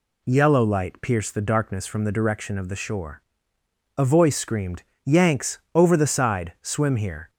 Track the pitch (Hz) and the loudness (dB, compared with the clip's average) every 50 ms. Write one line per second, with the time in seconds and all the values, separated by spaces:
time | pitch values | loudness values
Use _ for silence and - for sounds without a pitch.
0 | _ _ _ _ _ 123 127 139 143 151 147 127 113 107 104 98 92 85 - _ | _ _ _ _ _ 0 2 4 4 4 4 4 4 2 0 -2 -4 -6 -10 _
1 | - - 123 110 101 - - 110 104 107 113 110 110 _ 101 92 - - - 107 | -4 -2 -2 -2 -2 -4 -6 -6 -2 0 0 0 -2 _ -8 -10 -10 -6 -6 -4
2 | 107 107 98 110 110 110 107 - - - 104 98 92 90 98 - - - 110 98 | -4 -2 -2 -2 -2 -2 -2 -4 -8 -8 -8 -8 -6 -8 -8 -10 -8 -8 -8 -8
3 | 82 76 71 - _ _ _ _ _ _ _ _ _ _ _ _ _ _ _ - | -8 -10 -14 -18 _ _ _ _ _ _ _ _ _ _ _ _ _ _ _ -2
4 | 139 123 147 170 175 147 - - - - 113 107 95 90 87 - _ _ _ _ | 0 4 4 4 4 4 2 -2 -6 -4 -4 -4 -4 -6 -8 -10 _ _ _ _
5 | _ 139 143 175 185 175 147 120 - - - - _ _ _ 165 175 170 175 156 | _ 2 4 4 4 4 2 0 -4 -8 -10 -10 _ _ _ 4 6 6 6 4
6 | 151 139 - - 131 117 104 92 85 90 _ _ _ - - - 147 143 131 110 | 2 0 0 0 0 0 0 -2 -4 -10 _ _ _ -8 -4 -2 0 0 0 -2
7 | 107 95 80 76 82 _ _ | -2 -4 -6 -10 -14 _ _